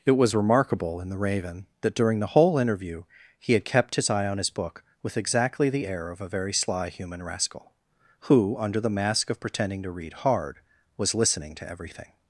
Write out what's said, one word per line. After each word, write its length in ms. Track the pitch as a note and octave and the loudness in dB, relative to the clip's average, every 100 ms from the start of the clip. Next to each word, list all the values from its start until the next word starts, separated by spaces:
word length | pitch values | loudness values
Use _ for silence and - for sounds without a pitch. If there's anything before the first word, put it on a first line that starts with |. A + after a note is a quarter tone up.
It 60 | - | 4
was 240 | C3 A#2+ | 6 6
remarkable 640 | G#2+ G#2 B2 C3+ G2+ E2+ F2 | 4 6 4 4 -2 -2 -4
in 100 | F#2 | -6
the 80 | F#2+ | -4
raven 480 | G2+ G2 F2 F2 G2 _ | -2 -2 -4 -10 -14 _
that 120 | A2 | -2
during 260 | - A2+ A2 | 2 2 2
the 80 | G#2 | 4
whole 300 | D3+ F3 D3+ | 6 6 4
interview 460 | A#2+ G2 F#2 E2 - - - _ | 0 -2 -4 -10 -12 -20 -20 _
he 140 | - | 2
had 120 | A2 - | 2 4
kept 300 | B2+ - - | 2 2 -2
his 140 | - | 0
eye 160 | G#2 G2+ | 0 0
on 120 | G2 | -2
his 120 | F#2+ | -4
book 340 | - E2+ - _ _ | -4 -6 -8 _ _
with 160 | G#2+ A#2+ | -6 -4
exactly 520 | G2+ A#2+ B2+ - C#3 | 0 0 0 0 0
the 180 | C#3 F#2+ | 0 -4
air 240 | F#2 E2+ | -6 -6
of 100 | F2+ | -8
a 80 | F#2 | -6
very 240 | G2 F#2+ | -4 -2
sly 360 | F#2+ - F#2 F2 | -2 -2 -2 -4
human 340 | - F2+ F2 | -8 -10 -8
rascal, 500 | F2 F2 - - - _ _ _ _ _ | -10 -6 -6 -6 -20 _ _ _ _ _
who, 340 | - C3+ G2+ A#2 | 4 6 6 -2
under 220 | G#2+ G#2+ | -2 -2
the 100 | A2+ | -2
mask 400 | G2+ G2+ A2 - | 0 0 -2 -4
of 120 | A2+ | -6
pretending 420 | A#2 - G2+ G2 | -6 -4 -4 -4
to 80 | F#2+ | -8
read 220 | F2 D#2+ | -10 -12
hard, 460 | - C#3 A2 D2 - _ _ _ - | -4 0 0 -2 -12 _ _ _ -4
was 160 | G2+ | -2
listening 400 | G#2+ A2+ - D2+ | 2 0 0 -8
to 140 | D#2 F2 | -12 -12
everything. 440 | F2 F2 - - _ | -10 -12 -14 -18 _